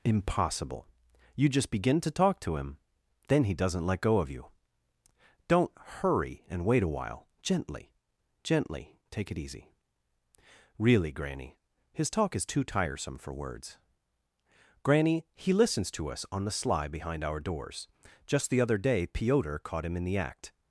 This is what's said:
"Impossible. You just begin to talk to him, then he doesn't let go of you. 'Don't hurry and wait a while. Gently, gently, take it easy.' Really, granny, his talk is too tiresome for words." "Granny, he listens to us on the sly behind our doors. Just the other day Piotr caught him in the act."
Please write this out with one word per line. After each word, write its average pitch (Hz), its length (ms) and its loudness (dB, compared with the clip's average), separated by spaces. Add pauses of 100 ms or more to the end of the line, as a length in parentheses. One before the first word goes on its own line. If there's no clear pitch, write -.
"Impossible. 95 840 0 (480)
You 143 140 4
just 135 200 0
begin 127 320 2
to 160 100 -4
talk 185 300 2
to 82 140 -2
him, 71 240 -8 (480)
then 139 180 4
he 98 80 0
doesn't 87 320 0
let 92 160 0
go 110 180 4
of 78 100 -2
you. 64 180 -12 (1000)
'Don't 175 300 4
hurry 90 720 -2
and 87 160 -4
wait 117 180 4
a 87 40 2
while. 64 400 -6 (140)
Gently, - 520 -4 (500)
gently, - 560 -2 (100)
take - 220 -6
it 90 60 -6
easy.' 69 360 -12 (1040)
Really, 107 340 6
granny, 69 460 -8 (360)
his 156 160 -2
talk 208 260 0
is - 100 0
too - 180 -2
tiresome 69 540 -4
for - 160 -12
words." 67 440 -10 (1040)
"Granny, 160 420 4 (100)
he - 180 0
listens 196 380 2
to 76 180 -6
us - 220 -10
on 98 140 -4
the 104 120 -4
sly 80 300 0
behind 80 360 -6
our 78 160 -4
doors. 76 480 -8 (380)
Just - 240 0
the 123 120 2
other 113 180 2
day 98 260 2
Piotr 110 520 0
caught 80 280 -6
him 85 100 -4
in 87 80 -2
the 90 140 -2
act." - 340 -6 (180)